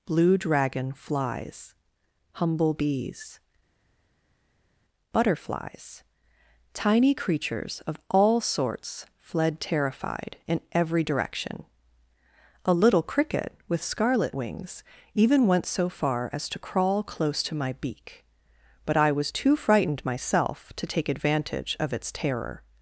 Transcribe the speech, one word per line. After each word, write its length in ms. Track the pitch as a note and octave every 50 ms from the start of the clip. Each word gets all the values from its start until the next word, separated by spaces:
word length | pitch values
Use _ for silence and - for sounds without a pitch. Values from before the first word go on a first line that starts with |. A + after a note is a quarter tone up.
| _
Blue 280 | - D#3+ E3 E3+ F3+ F#3+
dragon 580 | F#3+ - E3 D#3 C#3+ C3+ C3 - C3+ B2+ C3 C#3
flies, 800 | - - - D3 C#3+ C3+ B2 A2+ - - - - - - - _ _ _ _ _ _ _ _ _ _ _ _ _
humble 400 | - F3 E3 D#3+ D#3 D#3+ D#3 D#3
bees, 680 | - D3 D3 C#3+ C3 A2 - - - - - - - _ _ _ _ _ _ _ _ _ _ _ _ _ _ _ _ _ _ _ _ _ _ _ _ _ _ _ _ _ _ _ _ _ _
butterflies, 920 | - G#3+ A#3 A#3 E3 - - - - - - - - - - - - - _ _ _ _ _ _ _ _ _ _ _ _ _ _ _
tiny 400 | - - G#3 G#3+ A#3 B3+ C4+ C#4
creatures 680 | - - - E3 D3 - - - G2+ - - - - -
of 120 | - D3+ - _ _
all 300 | - F#3+ G3+ G#3+ A#3 A#3
sorts 680 | A3+ - - - C3+ A#2+ - - - - - - - _ _
fled 420 | _ _ - - E3 D#3+ E3 D#3 -
terrified 760 | - - E3+ D3+ C#3+ C3+ - - - - - - - - - _ _
in 140 | - E3+ E3 _ _
every 300 | - E3+ E3+ E3 E3 E3
direction. 640 | D#3 D#3+ D3 C3 F#2 - - - - - - - - _ _ _ _ _ _ _ _ _ _ _ _ _ _ _ _ _ _ _ _
A 80 | - F3+
little 260 | E3+ G3 A#3+ A3 E3+
cricket 560 | D#3+ - - C#4 D4+ - - - - - - _ _ -
with 140 | F3 E3
scarlet 520 | - - - - G#3 A#3+ C4 A#3 D#3+ -
wings 520 | - C#3 A#2+ G#2+ D#2 - F#3 - - - _ - - - _ _ _
even 320 | G3+ G#3+ A3+ C#4+ C#4 B3
went 220 | G3 F3+ F3+ -
so 200 | - - - F3+
far 440 | F3+ - - - C#3 B2 A#2+ B2 - -
as 160 | D3 - -
to 100 | - -
crawl 440 | - - - F#3+ F#3 F#3+ G3 G#3 G#3
close 400 | - - - D#3+ D3+ D3 - -
to 120 | - D#3
my 180 | D3+ C#3 C3 B2+
beak, 520 | - - C3 G#2 _ _ - - - _ _ _ _ _ _ _ _ _ _ _ _ _
but 140 | - D#3
I 140 | D#3 D3+ D3+
was 180 | C#3+ C#3+ D3
too 300 | - - - - C4 D4
frightened 460 | - - - G#3+ G#3+ - E3+ D3 C3+ -
myself 680 | B2+ B2 B2 - - - F3 C3+ - C#3 - - - -
to 100 | - -
take 220 | E3 - E3+ D3+ -
advantage 680 | C#3 C#3+ - D3 D3+ D3+ D3+ - - - - - - -
of 120 | D#3 C#3
its 200 | C3 A2 - -
terror. 500 | - - - C#3+ B2+ A#2 - - B1+ - - _ _ _